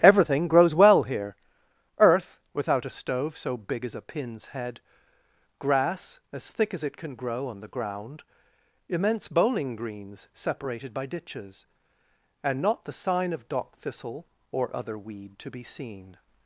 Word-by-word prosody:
Everything 175 -5 +8
grows 170 0 +8
well 200 +5 +10
here: 100 -6 -5 0.6
earth - - +6 0.2
without - - +1
a - - -7
stove 145 +5 -4
so 125 - -3
big 115 +2 -5
as 120 - -6
a - - -8
pin's 120 -8 -9
head; 125 -3 -8 0.8
grass 165 - 0
as - - -8
thick 215 -2 0
as 170 -4 -5
it 145 - -4
can 155 -5 -9
grow 125 +2 -4
on 110 -6 -10
the 110 - -12
ground; 110 +5 -7 0.7
immense 205 +5 0
bowling 170 - +2
greens 105 -3 -9
separated 130 -1 -5
by 135 +4 -5
ditches; 110 - -10 0.8
and 135 -1 -1
not 215 +4 +1
the - - -7
sign 180 -1 -1
of 145 -8 -7
dock - - -5
thistle - - -9 0.3
or - - -2
other 110 -1 -6
weed 100 -1 -14
to - - -11
be 125 - -11
seen. 100 -7 -12
130 Hz, 155 wpm, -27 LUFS, 110-170 Hz, 0.8 s, well